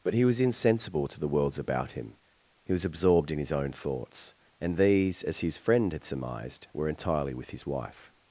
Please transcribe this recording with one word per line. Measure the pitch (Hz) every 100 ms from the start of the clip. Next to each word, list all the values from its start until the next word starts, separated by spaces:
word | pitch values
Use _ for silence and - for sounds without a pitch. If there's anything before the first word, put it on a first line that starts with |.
But | 92
he | 107
was | 123 120
insensible | 127 113 117 113 - 82 69
to | -
the | 76
worlds | 71 71 67
about | 69 64 64
him; | 65 55 - _ _ _ _
he | -
was | 92
absorbed | 87 80 92 87 76
in | 76
his | 71
own | 73 69
thoughts, | 69 73 64 58 - - - _ _
and | 85 87
these, | 98 98 95 90
as | - 80
his | 85 -
friend | - 120 104
had | 78
surmised, | - 67 62 57 58 - -
were | - 78
entirely | 78 92 78 69
with | 64 62
his | 69
wife. | - 69 55 - - _ _